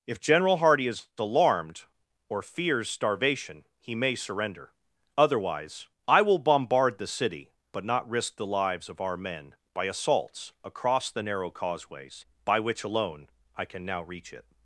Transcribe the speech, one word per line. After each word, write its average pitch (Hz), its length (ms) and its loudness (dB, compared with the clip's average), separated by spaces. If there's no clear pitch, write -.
If 117 120 -8
General 180 380 4
Hardee 151 300 6
is - 200 -6
alarmed, 107 680 2
or 101 140 -4
fears 143 480 -2
starvation, 107 760 -2
he - 160 -12
may 123 200 -2
surrender; 104 580 -6
otherwise 92 720 0
I 156 140 8
will 202 180 4
bombard 131 580 4
the 98 100 -6
city, 85 440 -4
but 98 140 -8
not 120 240 -2
risk 113 260 -2
the 107 100 -6
lives 95 440 0
of 90 100 -14
our 95 160 -2
men 85 400 -10
by 92 120 -2
assaults 95 680 -2
across 127 480 -2
the 110 120 -6
narrow 95 280 -2
causeways, 80 760 -8
by 104 160 2
which 110 240 -4
alone 98 460 -4
I 95 100 -6
can 92 200 -12
now 92 160 -4
reach 85 320 -14
it. - 120 -18